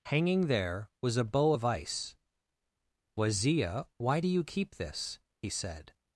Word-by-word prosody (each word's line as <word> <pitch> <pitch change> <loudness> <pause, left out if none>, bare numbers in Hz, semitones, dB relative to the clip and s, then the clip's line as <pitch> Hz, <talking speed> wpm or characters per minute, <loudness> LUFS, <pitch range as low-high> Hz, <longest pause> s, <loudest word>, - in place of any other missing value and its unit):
Hanging 175 +5 +3
there 100 - 0
was 125 -1 +1
a 125 - +4
bow 140 +7 +4
of 145 -6 +2
ice. 120 -1 -2 1.0
"Waziya, 110 +8 +2
why 130 +6 +2
do 180 +2 +1
you 180 -2 +2
keep 195 +6 -4
this?" - - -5 0.2
he - - -6
said. - - -5
135 Hz, 145 wpm, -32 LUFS, 110-165 Hz, 1.0 s, a